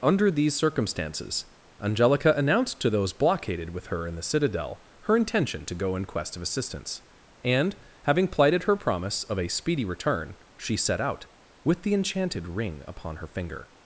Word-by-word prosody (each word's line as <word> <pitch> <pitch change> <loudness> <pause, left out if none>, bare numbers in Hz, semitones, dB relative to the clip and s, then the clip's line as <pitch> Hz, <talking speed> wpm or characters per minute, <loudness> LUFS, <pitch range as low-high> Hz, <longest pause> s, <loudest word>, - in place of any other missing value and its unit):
Under 200 +1 +5
these 150 -2 +2
circumstances 115 - -1 0.3
Angelica 120 +9 +5
announced 155 - +2
to 120 - +4
those 100 -4 0
blockaded 85 -3 0
with 90 +1 -9
her 85 -1 -4
in 85 - -7
the 80 - -10
citadel 150 - -1 0.2
her 215 - +4
intention 220 - +1
to 90 - -5
go 95 +1 -2
in 95 +1 -4
quest - - -6
of 85 - -10
assistance, 90 0 -4 0.4
and, 135 +10 +3 0.3
having 180 +6 +4
plighted 155 +2 +4
her 205 - +4
promise 95 - -1
of 105 -3 -4
a 90 - -1
speedy 140 - 0
return, 90 -4 -2 0.2
she - - -3
set - - +2
out, - - -3 0.4
with 170 +4 +2
the 205 +1 0
enchanted 190 - -1
ring 85 -6 -5
upon - - -10
her - - -11
finger. 90 -3 -9
125 Hz, 175 wpm, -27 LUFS, -, 0.4 s, Under